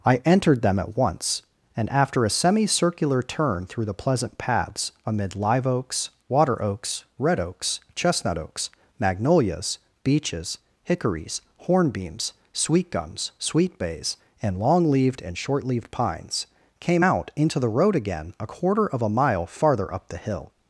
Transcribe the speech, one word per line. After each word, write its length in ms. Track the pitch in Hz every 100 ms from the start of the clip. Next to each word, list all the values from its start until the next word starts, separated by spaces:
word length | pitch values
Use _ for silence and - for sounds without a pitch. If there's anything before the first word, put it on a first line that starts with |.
I 180 | 117 127
entered 380 | 160 190 175 127
them 160 | 104 95
at 180 | 87 113
once, 460 | 120 - - - _ _ _ -
and 100 | 107
after 340 | 139 139 135
a 40 | 110
semicircular 920 | - 175 214 208 - 175 - 151 131
turn 460 | 123 - 151 90 90
through 180 | -
the 80 | 107
pleasant 460 | 98 - 127 113 -
paths, 540 | - 113 - - - _
amid 300 | - 107 98
live 320 | 98 104 127 131
oaks, 420 | 127 131 - - _ _
water 320 | 131 151 113
oaks, 460 | 104 101 - - _ -
red 200 | 143 170
oaks, 400 | 85 - - - _
chestnut 440 | - 175 170 - 82
oaks, 340 | 76 - - _ _ _
magnolias, 800 | 98 92 127 175 107 82 - - _ _
beeches, 540 | 131 151 - 82 - - _ _
hickories, 580 | - 175 123 82 104 - _ _ -
hornbeams, 680 | 185 165 101 90 78 - _ _
sweet 380 | - - 165 180
gums, 420 | 95 80 98 - _
sweet 400 | - 151 180 _
bays, 400 | 87 78 - - _ _
and 180 | 104 92
long 300 | 117 180 165
leaved 320 | 135 131 127
and 160 | 87 87
short 260 | - 139
leaved 260 | 131 120 -
pines, 560 | - 113 80 - - - _ _ _
came 260 | - 170
out 300 | 185 104 -
into 240 | - 156 151
the 100 | 120
road 280 | 113 202 175
again 360 | 101 82 78 -
a 80 |
quarter 420 | 110 - 180 208 208
of 140 | 131
a 100 | 113
mile 360 | 110 139 95 87
farther 460 | - 156 127 87
up 180 | 90 _
the 80 | -
hill. 340 | - 90 - _